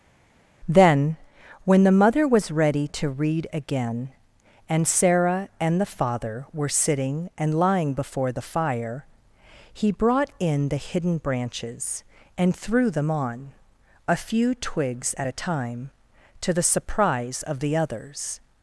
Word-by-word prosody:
Then, 160 -4 +6 0.5
when 190 0 +7
the 190 - +7
mother 225 +11 +6
was 220 - +3
ready 150 -2 +1
to 155 0 -4
read 155 +4 -2
again, 130 -4 -4 0.6
and 160 0 +1
Sarah 180 +2 +4
and 165 +2 +1
the 205 - +2
father 120 - -5
were 145 -2 -3
sitting 145 +4 +1
and 155 0 -1
lying 175 -4 +2
before 135 -1 -3
the - - -7
fire, 130 -5 -4 0.7
he 215 -1 0
brought 245 +8 +2
in 145 -6 0
the 145 - -2
hidden 175 +4 -2
branches 125 -4 -5 0.3
and 180 -1 +2
threw 240 +2 +1
them 155 -4 -1
on, 135 -2 -5 0.6
a 170 - +3
few 235 +7 0
twigs 130 - -3
at 140 - -3
a 130 - -3
time, 130 -4 -6 0.5
to 185 - 0
the 175 0 0
surprise 130 - +1
of 155 -3 -6
the 150 +2 -2
others. 150 -3 -4
155 Hz, 140 wpm, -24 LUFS, 135-180 Hz, 0.7 s, when